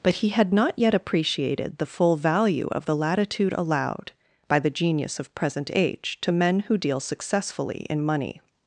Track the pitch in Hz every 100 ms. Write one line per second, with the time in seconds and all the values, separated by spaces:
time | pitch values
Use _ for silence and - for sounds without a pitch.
0 | 185 180 208 208 196 196 277 - 226 202
1 | - 170 156 - 135 170 - - 151 -
2 | 170 160 160 170 220 143 - - 156 151
3 | 156 190 208 - 190 - 165 147 131 -
4 | - _ _ _ _ 147 147 135 170 156
5 | - - 135 - 151 147 139 - 175 -
6 | - - - 175 175 190 208 214 147 135
7 | - - - 202 - - 139 - - 151
8 | 151 151 101 - _ _